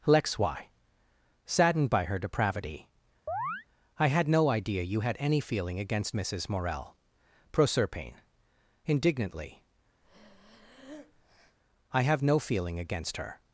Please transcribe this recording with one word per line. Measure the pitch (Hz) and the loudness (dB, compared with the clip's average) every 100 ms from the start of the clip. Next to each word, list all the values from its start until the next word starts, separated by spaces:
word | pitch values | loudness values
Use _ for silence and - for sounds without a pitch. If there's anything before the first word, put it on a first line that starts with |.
| - | 6
LEXY | 151 - - 90 69 - _ _ _ _ _ _ _ | 4 4 0 0 -2 -14 _ _ _ _ _ _ _
(saddened | - - 170 160 135 | -4 4 4 4 2
by | 107 | 2
her | 85 98 | 0 -4
depravity). | 92 - 104 92 - 76 - _ _ _ - 762 1047 1077 - _ _ - | -2 0 0 0 -8 -10 -16 _ _ _ -8 -4 -4 -6 -12 _ _ -2
I | 151 | 0
had | 156 151 | 2 2
no | 160 156 | 4 4
idea | 113 101 95 | 0 0 -2
you | 87 107 | -2 -2
had | 120 113 | -2 -2
any | 143 151 | 0 0
feeling | - 110 90 90 | 0 -4 -2 -4
against | 101 107 101 | -2 -2 -2
Missus | 110 92 95 - | -4 -4 -6 -4
Morell. | 98 87 73 - _ _ _ _ _ _ | -4 -2 -4 -8 _ _ _ _ _ _
PROSERPINE | - 143 - 104 - 64 - _ _ _ _ _ _ - | 2 2 4 0 -4 -12 -16 _ _ _ _ _ _ -2
(indignantly). | 147 160 127 98 80 76 - _ _ _ _ _ - - - - - - - 262 302 - _ _ _ _ _ _ _ _ | 2 2 2 -4 -4 -12 -14 _ _ _ _ _ -20 -20 -20 -20 -20 -20 -20 -18 -18 -18 _ _ _ _ _ _ _ _
I | 135 | 0
have | 131 151 | 2 2
no | 139 151 | 4 2
feeling | - 104 87 85 | 2 -2 0 -4
against | 85 87 82 - | -4 -4 -6 -8
her. | - - _ | -10 -12 _